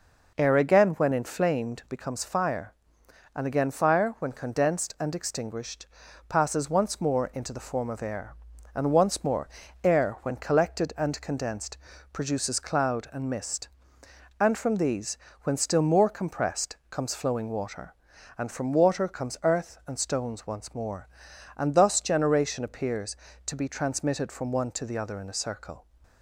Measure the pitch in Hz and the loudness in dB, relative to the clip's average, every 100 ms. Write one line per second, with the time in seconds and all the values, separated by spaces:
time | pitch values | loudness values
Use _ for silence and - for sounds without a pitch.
0 | _ _ _ - 143 139 143 190 202 160 | _ _ _ 0 4 6 8 6 6 4
1 | 147 131 120 - 180 139 117 120 - 131 | 2 2 -4 0 0 0 -4 -8 -12 -10
2 | - 123 - 185 180 107 101 _ _ _ | -8 -8 -4 -2 0 -4 -8 _ _ _
3 | _ - _ - 135 143 135 - 156 165 | _ -20 _ -6 -2 0 0 2 4 4
4 | 220 220 139 - 123 120 143 170 - - | 2 -2 -8 -6 -6 2 2 2 -6 -6
5 | 151 170 - - 113 113 117 - - - | -6 -4 -6 -6 -6 -8 -10 -14 -18 -20
6 | - - - 165 151 151 143 170 214 - | -20 -20 0 2 2 0 2 0 0 0
7 | 160 127 127 135 120 123 - 131 120 113 | 0 2 0 -6 -8 -10 -4 -4 -4 -4
8 | 107 104 113 - - - - - 143 156 | -4 -6 -8 -16 -20 -20 -10 -2 4 6
9 | 196 - 147 107 71 - - - 180 160 | 4 2 0 0 -2 -14 -20 0 4 4
10 | 110 110 127 127 - 151 170 - 160 - | 2 -2 -8 -8 2 4 4 0 -4 -2
11 | 151 143 - 139 127 107 - - - - | -4 -4 -6 -4 -4 -6 -10 -14 -20 -20
12 | - - 143 143 - 123 - 147 135 120 | -12 -6 -2 -2 -2 -4 -2 0 2 0
13 | - 139 131 120 - - - _ _ _ | -6 -6 -4 -4 -6 -10 -12 _ _ _
14 | - - - _ 214 226 233 208 156 107 | -20 -20 -20 _ 2 2 0 2 0 0
15 | 110 - - - - 139 - 165 156 170 | -4 -10 -14 -6 -2 -2 2 4 6 6
16 | 208 - 175 - 104 - - - _ - | 4 2 -8 -2 -2 -2 -8 -10 _ -6
17 | 131 - 135 120 113 110 101 - 65 _ | -6 -2 -2 -2 -2 -4 -6 -10 -14 _
18 | _ - - - 120 - 131 147 180 185 | _ -20 -18 -8 -8 -4 0 6 4 4
19 | 185 - 127 - 160 170 - - - 127 | -4 -4 -8 0 2 2 -2 -16 -12 -8
20 | - 135 123 110 - 104 - 120 110 95 | -2 -2 -4 -8 -8 -10 -8 -8 -6 -8
21 | - - - - - - 143 147 202 - | -12 -20 -20 -20 -20 -4 2 6 6 4
22 | - 160 151 147 143 - 120 - 131 113 | 0 2 4 4 2 -4 -8 -4 -4 -4
23 | 101 - - - - 139 139 - 143 135 | -6 -12 -18 -12 -10 -6 -6 -2 -4 -2
24 | 147 139 139 - 127 127 123 - 117 117 | -2 -2 -6 -4 -2 -2 -2 -6 -4 -4
25 | 107 101 95 - - 104 - 82 _ _ | -4 -6 -8 -6 -6 -8 -12 -16 _ _
26 | _ _ | _ _